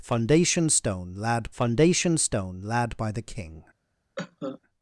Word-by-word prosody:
FOUNDATION 155 +7 +2
STONE 90 -10 +1
LAID 115 +3 -4
foundation 160 +7 +2
STONE 95 -8 -1
LAID 115 +2 -3
BY 110 -1 -5
THE 115 - -8
KING. 80 -7 -15
115 Hz, 110 wpm, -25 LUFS, 100-150 Hz, -, FOUNDATION